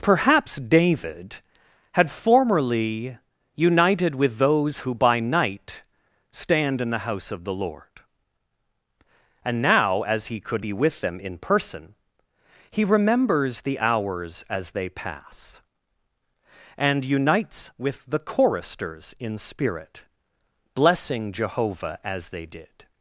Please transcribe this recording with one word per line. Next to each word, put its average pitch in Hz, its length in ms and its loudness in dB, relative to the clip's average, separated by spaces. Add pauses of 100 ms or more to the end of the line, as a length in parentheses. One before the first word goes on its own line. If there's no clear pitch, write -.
Perhaps 233 540 4
David 123 800 2 (560)
had 175 180 2
formerly 127 1080 2 (340)
united 170 640 4
with 127 240 0
those 147 400 2
who 127 160 -4
by 120 240 4
night 117 640 -2 (480)
stand 143 500 0
in 117 80 -2
the 110 160 -4
house 107 260 -6
of 90 120 -8
the 95 100 -4
Lord," 90 480 -8 (1400)
and 120 160 -2
now 120 400 2
as 107 260 -2
he 110 120 -6
could 104 260 -6
be 101 120 -6
with 135 280 -2
them 90 180 -4
in 92 180 -10
person, 95 580 -4 (760)
he 214 140 0
remembers 208 800 2
the 135 180 -4
hours 98 680 -2
as 95 220 -6
they 92 180 -4
pass, - 720 -12 (1160)
and 143 280 0
unites 139 720 0
with 135 300 -6
the 147 140 -2
choristers 90 1000 -2
in 110 180 -6
spirit, - 680 -6 (680)
blessing 131 580 2
Jehovah 95 720 -4
as 95 240 -6
they 82 180 -10
did. 82 400 -20 (140)